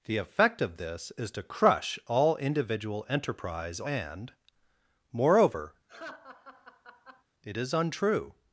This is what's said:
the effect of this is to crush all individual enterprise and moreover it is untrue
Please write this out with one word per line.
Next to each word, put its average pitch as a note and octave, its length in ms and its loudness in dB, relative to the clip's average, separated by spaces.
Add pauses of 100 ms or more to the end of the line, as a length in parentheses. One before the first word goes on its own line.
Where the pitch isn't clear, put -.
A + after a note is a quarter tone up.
the A2 120 -2
effect G#3 460 2
of F2 140 -4
this E2+ 400 -8
is A#2+ 140 -6
to G2+ 120 -10
crush - 640 4
all C#3 300 4
individual A2 680 -2
enterprise F2 720 -4
and G#2+ 540 -6 (800)
moreover C3 640 4 (1700)
it G#2 120 -8
is B2+ 180 -2
untrue E3 600 0 (180)